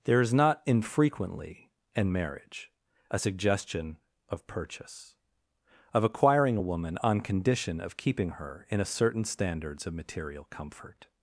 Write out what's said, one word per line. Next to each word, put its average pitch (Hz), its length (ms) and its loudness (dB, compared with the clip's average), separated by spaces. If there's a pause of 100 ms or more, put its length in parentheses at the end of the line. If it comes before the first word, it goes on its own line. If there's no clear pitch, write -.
There 120 180 6
is 117 120 2
not 147 320 4
infrequently, 104 1040 0 (260)
in 98 160 2
marriage, 85 600 -6 (400)
a 98 80 -2
suggestion 95 840 -2 (300)
of - 180 -8
purchase, - 720 -12 (760)
of 110 100 4
acquiring 139 540 4
a 101 40 0
woman 87 420 -4
on 107 180 4
condition 98 600 0
of 90 160 -10
keeping - 340 -2
her 71 400 -12
in 104 100 0
a 98 40 0
certain 113 400 0
standards 80 600 -6
of 85 80 -6
material 76 500 -10
comfort. - 600 -16 (160)